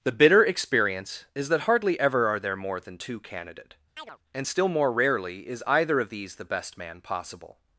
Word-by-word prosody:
The 130 - -1
bitter 155 - +8
experience 95 - -1
is 140 0 -5
that 165 -2 +2
hardly 210 -5 +1
ever 130 -4 +2
are 105 -1 -1
there 95 -1 -4
more 95 -1 -7
than 90 0 -18
two 115 +6 -10
candidate, 85 -3 -14 0.6
and 135 0 -6
still 185 +6 0
more 150 -7 +1
rarely 100 -7 -1
is 125 -1 -10
either 160 0 +3
of - - -2
these 100 -5 -11
the - - -13
best - - -7
man 85 0 -13
possible. 90 -1 -10
120 Hz, 195 wpm, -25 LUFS, 95-150 Hz, 0.6 s, bitter